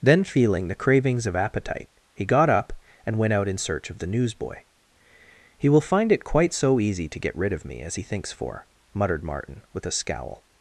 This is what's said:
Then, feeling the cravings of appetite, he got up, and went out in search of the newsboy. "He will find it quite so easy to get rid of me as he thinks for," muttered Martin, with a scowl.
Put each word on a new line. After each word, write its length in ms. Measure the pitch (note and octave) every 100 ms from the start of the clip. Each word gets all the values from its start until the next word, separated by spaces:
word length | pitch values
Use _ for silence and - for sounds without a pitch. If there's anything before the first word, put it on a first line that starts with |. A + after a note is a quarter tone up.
Then, 220 | B2 E3+
feeling 440 | G3 C#3+ A#2 F2+ F2
the 80 |
cravings 500 | - - C3+ C3 B2
of 100 | A2+
appetite, 540 | F2 G#2 A2 - - - _ _
he 120 | -
got 240 | G2 B2+ D#3+
up, 240 | G2+ - - _ _
and 120 | - A2
went 160 | A2
out 140 | G#2 G2+
in 100 | F#2+
search 320 | - D2+ -
of 100 | -
the 80 | F2
newsboy. 500 | A2+ A#2+ - B1 - _ _ _ _ _ _ - - _ _
"He 120 | C#3+
will 120 | D3+
find 300 | - F#3+ A3+
it 140 | G3
quite 280 | - D3+ E3+
so 280 | - C3+ C3
easy 280 | G#2 F#2 D#2+
to 100 | -
get 180 | - -
rid 160 | G2
of 120 | E2
me 160 | C#2+ B1
as 160 | D#2
he 80 | G2
thinks 300 | - G2+ -
for," 340 | - - - - _ _
muttered 280 | G2 G2 E2
Martin, 400 | E2 C#2+ - C2+ _
with 120 | F2+
a 60 | F2
scowl. 560 | - - D#2 A#1+ - _ _